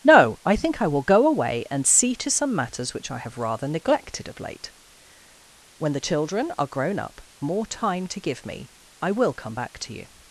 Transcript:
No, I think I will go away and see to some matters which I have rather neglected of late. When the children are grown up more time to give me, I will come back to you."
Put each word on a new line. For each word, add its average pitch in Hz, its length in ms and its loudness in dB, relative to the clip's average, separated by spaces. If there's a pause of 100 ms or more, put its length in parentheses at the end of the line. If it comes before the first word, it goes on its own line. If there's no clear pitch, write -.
No, 202 400 8
I 190 120 2
think 320 260 -2
I 208 60 0
will 143 160 0
go 214 240 6
away 123 420 0
and 139 160 -2
see 247 320 4
to - 140 -4
some 277 240 0
matters 123 380 -4
which - 180 -10
I 120 80 -8
have 117 180 -12
rather 113 300 -2
neglected 165 600 -2
of - 120 -16
late. - 320 -12 (1040)
When 151 160 -2
the 139 60 -4
children 185 580 -2
are 143 100 -2
grown 151 300 -4
up - 240 -10 (200)
more 185 240 -4
time 185 440 -4
to - 120 -10
give - 240 -6
me, 113 260 -14 (300)
I 175 100 -2
will 208 220 0
come 110 220 -12
back 117 280 -8
to - 140 -12
you." 92 120 -14 (240)